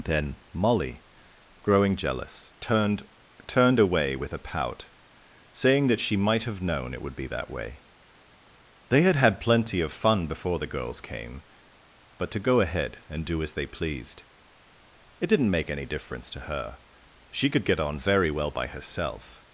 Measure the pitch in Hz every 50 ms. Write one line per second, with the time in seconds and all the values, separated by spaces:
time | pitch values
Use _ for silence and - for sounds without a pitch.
0 | - - 80 76 73 71 67 - - - - 85 95 113 120 98 71 64 60 -
1 | _ - _ - - - - _ - _ - - - 104 101 101 101 98 98 -
2 | - 71 65 64 - - - - - - - _ - - 110 110 107 104 104 101
3 | - - - _ - _ _ - - - - 131 123 127 127 117 104 90 87 82
4 | 73 69 67 65 71 - - 71 - - - 80 65 60 - - - - - -
5 | - - - - - - - - - - - - - 127 135 143 143 127 117 107
6 | - - 107 98 98 107 113 113 - 120 104 92 92 90 80 69 64 64 65 60
7 | - 71 65 - 67 64 60 60 - - 64 64 55 57 - - - - _ _
8 | _ _ _ _ _ _ - _ _ - - _ _ _ _ _ _ - 127 139
9 | 170 190 175 139 131 110 98 - - 117 117 117 113 113 - 90 80 78 - -
10 | - 110 110 98 85 73 73 - - 90 87 78 78 73 - 67 62 60 62 -
11 | - - - 53 57 60 64 67 - - - - - - - _ _ _ _ -
12 | - - _ - 90 87 - 107 - 127 127 120 98 80 92 87 71 58 - -
13 | - - 76 80 80 80 82 80 78 73 - 78 71 67 - - 87 80 76 64
14 | 55 - - - - _ - - - - - - - - - - - - - -
15 | - - - - - 170 220 175 131 104 90 82 76 - 73 71 69 62 73 71
16 | - - 64 60 - - - 71 67 - 76 69 58 57 - - - - - -
17 | - - - - - - - - 131 147 143 143 98 - 92 78 78 73 76 73
18 | - 98 101 98 90 78 73 76 73 73 - 62 62 - - 76 - - - -
19 | 85 67 55 55 - - - - - -